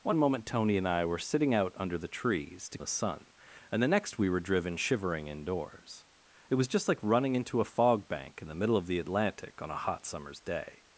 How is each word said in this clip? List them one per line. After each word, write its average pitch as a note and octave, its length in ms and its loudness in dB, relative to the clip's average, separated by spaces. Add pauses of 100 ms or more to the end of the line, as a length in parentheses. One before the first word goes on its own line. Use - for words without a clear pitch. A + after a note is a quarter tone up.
"One G3 140 2
moment C#3 300 2
Tony G#2+ 300 4
and F#2+ 100 2
I F2 180 2
were E2+ 140 0
sitting D3 340 2
out G2 220 2
under F2 220 -4
the E2 100 -6
trees E2 640 -4
to - 100 -12
the C#2+ 80 -10
sun, - 400 -4 (460)
and A2 100 2
the B2+ 60 4
next G3 300 0
we G2 120 4
were F2+ 100 2
driven F2+ 360 0
shivering F2 500 -2
indoors; D2 800 -8 (460)
It C3+ 40 4
was B2+ 120 2
just - 200 0
like E3+ 140 2
running B2 320 4
into B2 260 0
a G#2+ 100 0
fog A#2 380 4
bank - 340 -8
in D#2+ 60 -10
the D#2 60 -10
middle G#2+ 220 2
of F2+ 100 2
the F2+ 140 0
Atlantic F#2 600 -2
on D#2 120 -8
a D2+ 140 -6
hot F2 200 -4
summer's D2 340 -10
day." - 440 -6 (140)